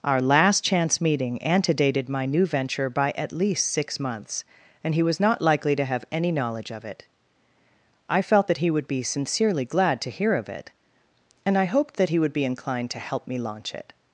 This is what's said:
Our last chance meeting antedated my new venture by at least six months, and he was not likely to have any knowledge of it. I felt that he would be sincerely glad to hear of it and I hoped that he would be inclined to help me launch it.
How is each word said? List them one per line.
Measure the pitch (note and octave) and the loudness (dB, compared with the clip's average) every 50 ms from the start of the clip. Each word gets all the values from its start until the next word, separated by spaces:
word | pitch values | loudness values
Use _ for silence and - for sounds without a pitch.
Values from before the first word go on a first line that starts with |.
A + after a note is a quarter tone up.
| - | 2
Our | D3+ C3+ C3 | 2 2 2
last | B2+ C3 C#3 D3+ F3 G3 G3+ - - | 4 4 6 6 6 6 2 2 0
chance | - F#3+ F3 E3 D#3 - - | 2 2 2 2 2 0 0
meeting | E3+ D#3+ D3+ C3+ C3 A#2+ B2 - - | 2 0 2 0 0 -4 -4 -4 0
antedated | D3+ E3+ G3 F3+ - D#3 C3 D3 C#3 B2+ C#3 B2+ B2 | 2 2 2 2 2 2 4 4 2 2 0 -2 -2
my | C#3 C3+ C3 | -4 -4 -2
new | C3 C#3 E3 F#3+ | 0 2 2 2
venture | E3 - C3+ C3 C3 - - C3+ C3 | 2 0 -2 -2 -2 -2 -4 -4 -2
by | B2 C#3+ C#3 C#3+ - | 0 0 0 0 0
at | - D#3 - | -4 -6 -6
least | D#3 D#3+ F#3+ G#3 F3 - - - | -2 -2 -2 0 0 -2 -2 -2
six | - D#3 D3 - - - | -2 -4 -4 -4 -6 -6
months, | C#3 C3 A#2 G#2+ A2+ - - - - _ _ _ _ _ _ _ - | -6 -6 -6 -8 -10 -10 -12 -12 -12 _ _ _ _ _ _ _ -4
and | D#3+ D3+ | -2 0
he | D#3+ E3 | 2 2
was | E3 E3 - | 0 2 2
not | G3 G#3+ A3+ - E3 | 2 2 2 2 2
likely | D#3+ D3+ D3 - D3 C#3+ | 2 2 2 2 0 0
to | C3+ C#3+ | 0 0
have | C3 C3 A#2+ - _ | -2 -2 -4 -4 _
any | - E3 E3+ F3 | -4 -2 -2 0
knowledge | E3 C#3+ B2 A#2 A2+ A2+ G#2+ - | 0 0 -2 -2 -4 -6 -8 -10
of | A2+ G#2+ A2 | -12 -12 -10
it. | G#2+ F#2+ - - _ _ _ _ _ _ _ _ _ _ _ _ _ _ _ _ _ _ _ _ - | -12 -14 -14 -18 _ _ _ _ _ _ _ _ _ _ _ _ _ _ _ _ _ _ _ _ -2
I | D#3 F#3 F#3+ | 0 0 2
felt | - A3 G3+ G3 | 4 4 4 6
that | - E3+ | 4 0
he | C3 E3 E3+ | 2 2 2
would | D#3 D#3 C#3 | 2 0 0
be | - C#3 C3 A#2+ | -2 -4 -4 -2
sincerely | - - C#3+ C#3 - - - A3 A3 F#3 D3 B2+ | -4 -4 -4 -4 -4 0 0 2 2 2 0 -2
glad | - D3+ F3 F#3+ E3+ C3+ A2+ | -2 0 2 2 2 2 -2
to | - C3 | -4 -10
hear | - - G3 A3+ G3 | -6 -2 0 0 0
of | B2+ G#2 - | 0 -2 -6
it | F#2+ - - - _ _ _ _ _ _ _ _ _ _ _ _ _ _ _ | -10 -12 -12 -16 _ _ _ _ _ _ _ _ _ _ _ _ _ _ _
and | G3 G3 | 2 2
I | F#3+ F#3+ | 2 2
hoped | F3 G3+ C#4 D4+ - - | 2 2 0 0 0 0
that | - F#3+ F3 | 0 0 2
he | E3 E3+ | 2 2
would | D#3+ D3 C#3+ | 2 0 0
be | D3 C#3 | -2 -2
inclined | B2+ B2+ - - C#3+ B2+ B2 A#2+ A#2 | -2 -4 -4 -4 -4 -4 -4 -4 -6
to | - A2+ | -8 -10
help | - - C#3 B2+ _ | -6 -6 -6 -6 _
me | - B2+ B2 | -6 -6 -4
launch | A#2 A2 G#2+ G#2+ - - - | -4 -6 -8 -8 -10 -10 -10
it. | - - - - _ _ _ | -10 -14 -16 -20 _ _ _